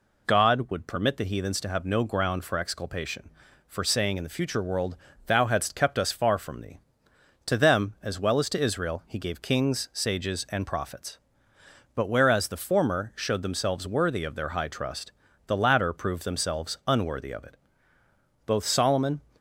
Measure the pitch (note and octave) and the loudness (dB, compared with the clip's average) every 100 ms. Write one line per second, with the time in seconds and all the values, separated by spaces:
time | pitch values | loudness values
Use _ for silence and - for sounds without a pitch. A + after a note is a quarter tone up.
0 | _ _ - G#2 A2 B2 A#2+ F2+ - F2+ | _ _ 2 6 6 4 0 -6 -4 0
1 | A2+ C#3 F#2+ G2 F#2+ F#2+ G2 F#2+ F#2 G#2+ | 0 0 -4 -2 -2 -4 -4 -4 0 0
2 | A#2 G2 F#2+ F#2 - E2+ E2+ - E2+ F#2 | 0 0 0 -2 -4 -4 -4 -6 -6 -6
3 | D#2+ - - _ - _ _ - F#2 A#2+ | -6 -8 -14 _ -20 _ _ -6 -2 0
4 | G2+ F#2+ E2 - E3+ A#2 F#2 F#2 F#2 F2+ | 0 -2 -4 -6 -4 -2 -2 -2 -2 -6
5 | - - - A2+ A#2+ A2 - - C#3+ - | -18 -20 2 2 4 2 0 0 0 2
6 | F#2 - A#2 G2 - B1 A1 - _ _ | -2 0 2 2 -4 -12 -14 -18 _ _
7 | _ _ _ _ - A#2+ D3+ A#2 G2+ - | _ _ _ _ -2 4 6 6 2 -4
8 | A2 F2+ G2+ C3 D3 - C3+ F#2+ E2+ E2+ | -8 0 2 2 0 0 0 0 -2 -4
9 | _ G2+ F2+ E2+ - C3 C3+ B2+ - - | _ -6 -6 -6 0 2 2 0 -4 -4
10 | A2+ F#2+ F#2+ F#2 - G2+ G2 E2 D2 - | -2 0 -2 -4 -4 -4 -2 -4 -6 -12
11 | - - _ _ _ _ - - _ - | -16 -18 _ _ _ _ -20 -20 _ -4
12 | G2 A#2+ C3+ A2 - F#2 - G3 C#3 F2+ | 0 4 6 4 0 -8 0 2 4 0
13 | G#2+ - - G#2 F#2 F2+ G2+ F2+ F#2 A#2+ | -4 -8 -2 -2 -2 -2 -2 -4 -4 -2
14 | F3 A2+ D#2+ D2 D2+ F2 D#2 - C2+ - | 0 -2 -4 -4 -4 -4 -4 -6 -8 -8
15 | - _ _ _ - G2+ A#2 C3 F2 E2+ | -14 _ _ _ -4 2 4 4 2 -2
16 | G2 F2 - F2+ F#2 D#2+ E2 - - B2+ | -2 -2 -4 -4 -2 -4 -6 -6 0 0
17 | E2+ C#2 C2+ A1+ - _ _ _ _ _ | 0 -4 -8 -10 -12 _ _ _ _ _
18 | _ _ _ _ - A2 - - B2+ C#3 | _ _ _ _ 0 0 2 4 4 4
19 | C#3 D3 _ _ | 2 -2 _ _